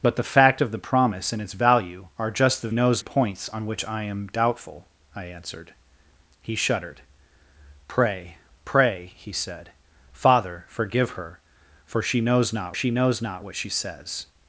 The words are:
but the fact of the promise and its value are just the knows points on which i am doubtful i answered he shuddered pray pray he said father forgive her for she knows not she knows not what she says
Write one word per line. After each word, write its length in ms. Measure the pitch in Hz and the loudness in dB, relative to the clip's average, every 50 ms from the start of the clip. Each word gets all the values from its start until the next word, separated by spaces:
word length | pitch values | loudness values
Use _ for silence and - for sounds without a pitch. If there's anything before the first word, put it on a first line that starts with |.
but 140 | - 120 - | 2 2 2
the 80 | - - | 2 -4
fact 380 | - - 135 131 131 131 - | 4 6 8 8 8 6 4
of 100 | 139 110 | -2 -2
the 80 | 107 101 | -2 -8
promise 520 | - - - 127 127 117 98 92 - - | -4 2 2 4 4 4 0 -4 -6 -6
and 100 | 120 107 | -6 -6
its 120 | 107 98 - | -6 -8 -4
value 540 | 95 120 120 123 117 95 87 87 92 95 - _ | 2 4 6 6 6 2 -2 -10 -14 -16 -16 _
are 140 | - 113 107 | -6 -6 -4
just 300 | 104 - 135 131 - - | 2 4 4 4 4 0
the 80 | - 110 | -4 -2
knows 320 | 110 117 123 123 120 107 | 0 2 4 2 2 0
points 500 | - - - 139 127 104 95 - - - | -2 -2 0 0 0 0 -2 -8 -12 -10
on 160 | - 110 107 | -8 -8 -6
which 180 | 107 110 - - | -6 -6 -6 -6
i 180 | 104 107 110 107 | -6 -6 -6 -6
am 260 | 104 101 101 101 95 | -6 -6 -6 -8 -6
doubtful 540 | - 113 117 120 117 - - - 76 76 - _ _ _ _ _ - | 0 2 2 2 2 -2 -10 -16 -16 -16 -18 _ _ _ _ _ -12
i 120 | 104 92 | -12 -12
answered 460 | 87 87 85 71 - - 82 82 82 - _ _ _ _ _ _ _ _ _ _ _ _ _ | -10 -12 -12 -12 -14 -14 -14 -16 -20 -20 _ _ _ _ _ _ _ _ _ _ _ _ _
he 160 | _ - 113 | _ -6 -4
shuddered 460 | 104 - - 120 95 87 85 73 - - _ _ _ _ _ _ _ _ _ _ - - - - - _ | -2 0 0 0 -2 -2 -8 -14 -16 -20 _ _ _ _ _ _ _ _ _ _ -20 -20 -20 -20 -20 _
pray 520 | - - - 123 107 98 92 87 87 85 - _ _ _ _ _ | -4 2 2 2 2 2 -4 -10 -14 -18 -20 _ _ _ _ _
pray 500 | - - 139 135 120 98 90 87 90 - | 2 4 6 6 6 2 -2 -10 -16 -18
he 160 | - - 107 | -16 -14 -10
said 380 | 98 - - 101 87 85 - - _ _ _ _ _ _ _ - | -8 -8 -8 -8 -10 -12 -14 -20 _ _ _ _ _ _ _ -20
father 520 | - - - 131 127 123 101 92 87 85 - - | -20 2 4 6 6 6 2 -2 -12 -12 -14 -12
forgive 440 | - - 110 95 98 123 127 113 | -4 -4 -4 0 0 0 0 0
her 260 | - - 87 82 85 - _ _ _ _ _ _ - _ _ | -2 -10 -12 -12 -14 -20 _ _ _ _ _ _ -20 _ _
for 160 | _ - 117 | _ -4 -2
she 180 | 104 - - 120 | -2 0 0 0
knows 320 | 113 120 123 123 120 - | 2 4 4 4 2 2
not 240 | 110 107 92 90 | -2 -4 -6 -6
she 180 | 85 - - 127 | -6 -4 -2 0
knows 320 | 117 123 127 127 120 - | 2 2 2 2 2 0
not 240 | 117 107 92 90 85 | -4 -6 -6 -8 -10
what 120 | 98 85 | -10 -10
she 140 | - - 101 | -10 -8 -6
says 580 | - - - 95 82 71 - - - - - _ _ _ _ | -6 -6 -6 -6 -10 -12 -14 -12 -12 -12 -12 _ _ _ _